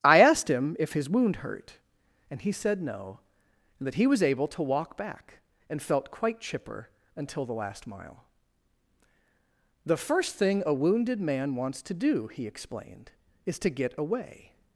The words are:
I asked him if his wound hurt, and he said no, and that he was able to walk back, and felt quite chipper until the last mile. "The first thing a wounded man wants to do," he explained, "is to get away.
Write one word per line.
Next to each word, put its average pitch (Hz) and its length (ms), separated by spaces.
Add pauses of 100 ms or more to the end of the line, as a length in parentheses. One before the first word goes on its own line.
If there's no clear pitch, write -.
I 156 160
asked 285 300
him 143 300
if 156 140
his 143 160
wound 220 280
hurt, - 400 (520)
and 139 120
he 208 100
said 208 300
no, 101 380 (580)
and 135 100
that 131 80
he 214 120
was 269 160
able 135 260
to - 140
walk 139 340
back, - 420 (300)
and 151 120
felt 139 300
quite 226 280
chipper 110 500 (260)
until 143 300
the 120 80
last 104 320
mile. 95 400 (1600)
"The 160 120
first - 380
thing 196 300
a 151 80
wounded 214 460
man 139 360
wants 131 280
to - 100
do," 180 340
he 117 200
explained, - 640 (340)
"is 175 140
to 196 100
get 127 280
away. 180 560 (220)